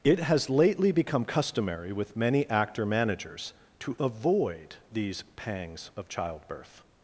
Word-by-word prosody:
It 145 Hz, -, +6 dB
has 160 Hz, -5 st, +2 dB
lately 185 Hz, +8 st, +5 dB
become 155 Hz, -8 st, +1 dB
customary 105 Hz, -, -2 dB
with 105 Hz, 0 st, -5 dB
many 120 Hz, +5 st, +2 dB
actor 105 Hz, 0 st, +1 dB
managers 110 Hz, -3 st, -2 dB, 0.3 s
to -, -, -5 dB
avoid 115 Hz, -, 0 dB
these 100 Hz, -5 st, -4 dB
pangs 90 Hz, -7 st, -8 dB
of -, -, -11 dB
childbirth. 80 Hz, -2 st, -8 dB
115 Hz, 130 wpm, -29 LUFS, 100-145 Hz, 0.3 s, It